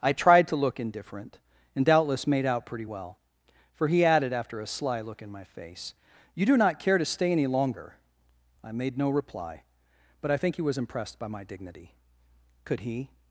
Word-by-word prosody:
I 135 - +3
tried 175 +2 +8
to 165 - -2
look 140 -3 -1
indifferent, 105 -3 -10 0.4
and 135 - +1
doubtless 155 -5 +4
made 140 -2 +1
out 120 -3 -1
pretty 115 -2 -10
well, 95 -4 -12 0.5
for 155 - -1
he 175 +1 +4
added, 155 -6 +4
after 115 -2 -6
a 105 - -10
sly 125 -1 -4
look 110 0 -13
in 105 -2 -15
my 100 -1 -14
face: 85 -1 -13 0.4
"You 185 +3 0
do 275 +4 +5
not 190 -9 +3
care 190 0 +3
to 155 - -1
stay 175 +3 0
any 150 -5 +2
longer?" 130 -2 -3 0.7
I 110 - -15
made 130 +3 -5
no 140 0 +1
reply, 85 - -5 0.6
but - - -4
I 145 - +3
think 180 +1 -2
he 170 - -4
was 140 -3 -1
impressed 120 -3 -7
by 115 - -9
my 105 -2 -10
dignity. 95 -8 -16 0.7
Could - - -4
he 120 +4 -8
130 Hz, 200 wpm, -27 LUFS, 110-155 Hz, 0.7 s, tried